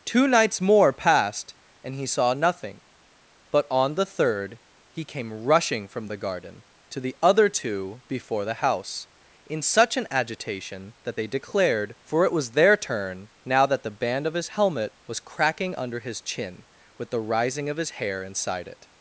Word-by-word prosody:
Two 250 +4 +4
nights 225 -5 +5
more 200 -3 +7
passed, - - +2 0.3
and 130 - -9
he 135 0 -6
saw 125 -1 +2
nothing; 145 - -1 0.7
but 145 -1 +3
on 130 +3 +1
the 195 - +1
third 105 - -2 0.3
he 160 - -8
came 115 -7 -9
rushing 150 -8 +2
from 105 +2 -9
the 105 0 -8
garden 95 -3 -9 0.3
to 135 - -8
the 130 0 -6
other 205 +4 +7
two 100 - -5
before 120 -5 -5
the 115 +1 -4
house, - - -2 0.4
in 155 +1 -7
such 230 - +5
an 245 - -3
agitation 105 -5 -5
that - - -8
they 110 - -4
declared 135 - 0
for 165 +4 +2
it - - 0
was 145 -8 -1
their 200 - +7
turn 100 - -6
now 130 +1 +4
that 135 -1 0
the 110 - -7
band 120 +8 -2
of 160 - -4
his 170 -1 -3
helmet 195 - 0
was 115 - -5
cracking 170 +4 -1
under 120 -1 -6
his 120 -3 -8
chin - - -7 0.3
with - - -9
the 120 - -2
rising 120 +6 -1
of 145 +1 -4
his 165 -2 -3
hair 95 -1 -5
inside 95 -2 -4
it. - - -18
130 Hz, 180 wpm, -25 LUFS, 110-165 Hz, 0.7 s, more